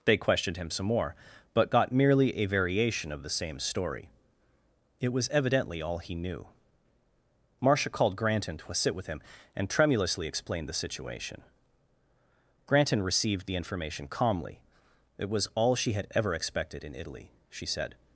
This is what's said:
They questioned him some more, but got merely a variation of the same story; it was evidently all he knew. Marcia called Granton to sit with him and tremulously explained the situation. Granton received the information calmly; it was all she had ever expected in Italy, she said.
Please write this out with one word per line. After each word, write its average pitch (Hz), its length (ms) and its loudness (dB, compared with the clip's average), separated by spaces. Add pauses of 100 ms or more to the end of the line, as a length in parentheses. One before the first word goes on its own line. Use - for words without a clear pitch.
They 110 120 6
questioned 98 400 2
him 85 120 -6
some 95 160 -6
more, 101 300 0 (380)
but 113 160 4
got 120 220 4
merely 135 440 6
a 107 100 2
variation 95 640 0
of 73 120 -8
the 73 60 -10
same 78 300 -6
story; 78 500 -4 (920)
it 123 140 -2
was 123 160 0
evidently 127 500 0
all 82 200 -4
he 85 160 -8
knew. 85 320 -6 (1120)
Marcia 135 320 2
called 107 240 2
Granton 107 420 0
to - 160 -12
sit 101 220 0
with 90 100 -8
him 78 160 -8 (340)
and 98 140 -2
tremulously 101 580 2
explained 80 400 -4
the - 60 -8
situation. - 680 -8 (1200)
Granton 139 380 4
received 92 420 0
the 95 100 -4
information 82 520 -6
calmly; 98 560 -2 (560)
it 98 100 -4
was 104 240 -2
all 120 220 4
she 120 160 -2
had 101 240 -4
ever 107 180 2
expected 80 500 -6
in 73 120 -12
Italy, 71 360 -12 (160)
she - 200 -10
said. - 280 -6 (200)